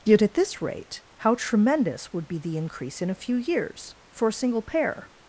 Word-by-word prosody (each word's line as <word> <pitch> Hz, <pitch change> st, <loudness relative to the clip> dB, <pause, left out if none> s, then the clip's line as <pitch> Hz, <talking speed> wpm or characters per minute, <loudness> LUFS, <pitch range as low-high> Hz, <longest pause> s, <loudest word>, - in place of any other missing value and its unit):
Yet 215 Hz, -1 st, +8 dB
at 210 Hz, -1 st, +4 dB
this 390 Hz, +4 st, +1 dB
rate -, -, -7 dB, 0.2 s
how 220 Hz, 0 st, +4 dB
tremendous 245 Hz, +2 st, +2 dB
would 165 Hz, -4 st, -5 dB
be 170 Hz, -, -5 dB
the 160 Hz, +1 st, -5 dB
increase 155 Hz, -3 st, -6 dB
in 180 Hz, -, -1 dB
a -, -, -1 dB
few 245 Hz, +6 st, -3 dB
years 245 Hz, +8 st, -3 dB, 0.2 s
for 225 Hz, -1 st, +1 dB
a -, -, -3 dB
single 240 Hz, -2 st, 0 dB
pair! 315 Hz, +7 st, -2 dB
220 Hz, 205 wpm, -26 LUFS, 175-250 Hz, 0.2 s, Yet